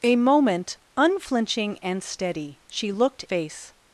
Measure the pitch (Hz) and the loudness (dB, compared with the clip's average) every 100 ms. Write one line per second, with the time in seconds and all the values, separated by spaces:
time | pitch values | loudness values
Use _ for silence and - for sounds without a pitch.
0 | 240 240 247 294 262 175 180 - _ - | 4 4 6 6 4 2 -4 -14 _ 2
1 | 311 381 - 247 220 - 208 196 180 185 | 2 2 0 -2 0 -2 -4 -4 -6 -6
2 | - - 185 165 147 139 _ - 214 196 | -8 -6 -6 -4 -8 -14 _ -8 -6 0
3 | 262 - - 180 156 - - _ _ | 0 -2 -4 -4 -4 -12 -20 _ _